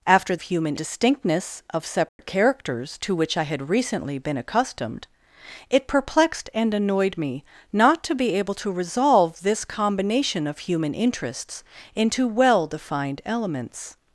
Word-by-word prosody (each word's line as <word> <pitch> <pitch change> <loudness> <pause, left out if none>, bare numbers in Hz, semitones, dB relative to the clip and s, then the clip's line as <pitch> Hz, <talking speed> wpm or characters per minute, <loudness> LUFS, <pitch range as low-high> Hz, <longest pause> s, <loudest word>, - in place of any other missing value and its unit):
After 185 0 +6
human 160 -4 -2
distinctness 185 - 0
of 165 -1 -4
separate 165 -3 -3
characters 175 - 0
to 195 - -3
which 160 -1 0
I 160 - +2
had 150 -2 -6
recently 205 - -1
been 145 +1 -4
accustomed, 230 - -3 0.6
it 265 +1 +3
perplexed 310 +3 +2
and 225 -1 +1
annoyed 195 -1 +1
me 140 -3 -5 0.3
not 250 - +5
to 335 -4 -1
be 255 -6 0
able 200 +1 -1
to 200 - -4
resolve 180 - +3
this 210 +2 +1
combination 205 - 0
of 145 0 -6
human 160 -5 -2
interests 240 +4 -3 0.3
into 225 +4 +2
well 235 -5 +5
defined 145 -2 -6
elements. 185 - -5
195 Hz, 140 wpm, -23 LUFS, 155-235 Hz, 0.6 s, After